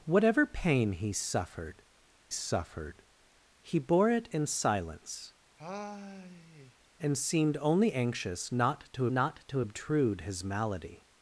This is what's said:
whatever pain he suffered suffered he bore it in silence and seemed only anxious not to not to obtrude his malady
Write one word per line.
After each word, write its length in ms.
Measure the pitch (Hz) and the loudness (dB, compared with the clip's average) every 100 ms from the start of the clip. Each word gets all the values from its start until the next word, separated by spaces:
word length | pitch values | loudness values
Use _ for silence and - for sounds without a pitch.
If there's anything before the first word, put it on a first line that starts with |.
whatever 400 | - 185 220 226 | 4 6 6 4
pain 480 | 294 - 180 131 107 | 2 0 2 4 2
he 200 | 87 107 | 0 -4
suffered 720 | 98 - 113 90 - 80 - _ _ _ _ _ | -4 -2 -2 -4 -8 -12 -14 _ _ _ _ _
suffered 720 | - - 101 82 - 76 - _ _ _ _ _ _ | -10 -4 -4 -4 -10 -12 -14 _ _ _ _ _ _
he 180 | - 165 | -4 -4
bore 300 | 131 170 214 | 2 4 4
it 180 | 233 233 | 2 -2
in 140 | 156 | -2
silence 880 | 147 - 127 104 82 80 - - - _ _ _ 160 202 208 202 202 196 185 175 165 160 131 _ _ _ | -2 0 2 0 -2 -10 -14 -14 -14 _ _ _ -12 -10 -10 -12 -14 -16 -18 -20 -20 -20 -20 _ _ _
and 160 | 147 139 | -2 -2
seemed 400 | - 160 156 147 | 0 2 2 2
only 340 | 151 175 226 | 2 4 4
anxious 600 | 135 120 120 98 87 - | 2 0 -2 -6 -6 -4
not 320 | 123 123 147 - | 2 2 0 -10
to 140 | - 120 | -2 0
not 300 | 127 143 - - | 2 0 -2 -6
to 140 | 135 | -2
obtrude 600 | 113 - - 151 123 92 | -2 -6 0 2 2 0
his 220 | 90 92 | -6 -6
malady 600 | 95 98 110 95 - - _ _ | -4 -2 -2 -4 -8 -16 _ _